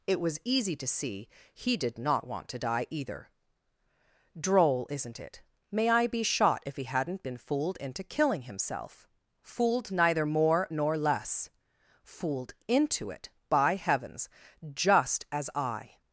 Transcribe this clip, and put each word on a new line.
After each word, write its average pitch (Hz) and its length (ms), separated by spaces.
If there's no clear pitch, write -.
It 190 120
was 165 240
easy 233 320
to 135 120
see 107 420
he 240 240
did 123 200
not 123 300
want 120 220
to 123 100
die 117 300
either. 131 400
Droll, 156 500
isn't 135 300
it? - 240
May 220 180
I 233 180
be 233 160
shot 190 420
if 139 100
he 135 80
hadn't 135 400
been 123 140
fooled 147 400
into 135 260
killing 240 400
himself! 101 640
Fooled 233 500
neither 170 340
more 160 440
nor 151 280
less. 147 520
Fooled 135 500
into 247 440
it, - 180
by 147 260
heavens! 139 540
just 180 580
as 147 220
I 120 460